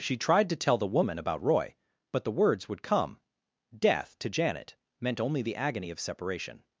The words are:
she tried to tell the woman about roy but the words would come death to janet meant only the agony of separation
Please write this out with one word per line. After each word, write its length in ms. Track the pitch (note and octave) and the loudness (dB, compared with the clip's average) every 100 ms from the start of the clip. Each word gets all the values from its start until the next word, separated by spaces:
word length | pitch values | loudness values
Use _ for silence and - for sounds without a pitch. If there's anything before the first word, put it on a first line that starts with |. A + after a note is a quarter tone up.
she 160 | - B2 | -4 -2
tried 320 | - F3+ G3 | 4 4 4
to 60 | |
tell 240 | D#3+ - A#2 | 0 2 4
the 80 | G2+ | 4
woman 320 | B2 A#2+ E2 | 2 0 -2
about 240 | E2+ D#2 | -2 0
roy 320 | G#2+ C#3 C2+ _ _ _ _ | 2 2 0 _ _ _ _
but 120 | C3 | -4
the 80 | - | -2
words 360 | A#2 G#3 G2+ - | 2 2 2 -4
would 140 | F#2+ | -10
come 380 | - G#3 D#2+ - _ _ _ _ _ G#2+ | 0 0 0 -8 _ _ _ _ _ 0
death 400 | G#3+ E2 - _ | 2 2 -2 _
to 100 | A2+ | -4
janet 460 | A#2+ E3 D2+ - _ _ _ | -2 -2 -4 -12 _ _ _
meant 220 | B2 A#2+ | -4 -2
only 200 | A#2+ D3+ | 0 0
the 120 | A2+ | -2
agony 360 | G#2 C#3+ A2+ F2 | -2 -4 -4 -6
of 80 | E2 | -6
separation 640 | - F2 F2+ F2+ - A1+ _ _ | -8 -6 -6 -6 -8 -14 _ _